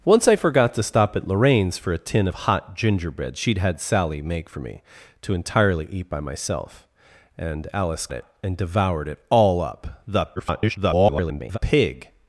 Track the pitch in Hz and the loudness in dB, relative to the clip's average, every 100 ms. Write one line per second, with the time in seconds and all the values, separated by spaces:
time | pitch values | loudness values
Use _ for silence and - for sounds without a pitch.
0 | - 226 - 214 165 135 117 - 104 113 | 6 4 6 4 4 4 2 0 0 2
1 | 104 95 87 95 131 123 95 - - 82 | 2 0 -2 2 4 4 2 -2 -4 -4
2 | - 113 95 - - 98 - 95 110 98 | 0 0 0 -2 -2 -2 -2 -2 0 0
3 | 82 69 64 - - 98 95 80 - 104 | -2 -6 -10 -4 -2 0 0 -2 0 0
4 | 82 73 76 85 80 76 60 50 _ - | 0 -4 -4 -6 -6 -12 -12 -14 _ -20
5 | - _ - 90 - 113 101 85 78 95 | -20 _ -4 -4 0 2 4 2 -4 -8
6 | 85 76 71 73 - 80 50 - _ _ | -6 -8 -6 -8 -6 -6 -6 -18 _ _
7 | _ _ _ - 82 78 78 101 87 80 | _ _ _ -10 -8 -6 -6 -4 -4 -4
8 | - 62 - _ 98 87 87 95 95 82 | -8 -10 -12 _ -6 -4 -2 0 0 -2
9 | 73 73 _ 117 101 87 76 - - - | -6 -10 _ 4 4 2 -4 -8 -14 -16
10 | - 98 85 - - 82 107 - 95 90 | -4 -2 -2 -6 -6 -2 -2 0 0 4
11 | 98 - 82 71 60 104 - 151 92 65 | 4 2 -4 -6 -8 -6 2 2 2 -2
12 | - _ | -18 _